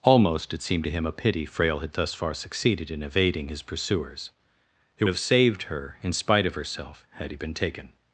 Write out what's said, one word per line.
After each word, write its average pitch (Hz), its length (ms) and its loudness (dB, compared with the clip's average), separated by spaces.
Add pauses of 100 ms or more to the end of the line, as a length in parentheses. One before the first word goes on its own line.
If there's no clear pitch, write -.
Almost 104 500 6
it 76 80 -8
seemed 85 240 -2
to 73 60 -2
him 80 140 -2
a 80 60 -2
pity 80 340 0
Frale 80 340 0
had 78 140 -8
thus 82 200 -2
far 80 200 -4
succeeded 80 560 -2
in 78 140 -6
evading 80 460 0
his 73 120 -8
pursuers. - 680 -4 (680)
It 110 100 2
have 90 100 0
saved 123 460 4
her 71 380 -10
in - 100 -2
spite 104 340 2
of 80 80 0
herself - 580 -10
had 76 200 -10
he 73 40 -10
been 80 180 -6
taken. - 360 -6 (240)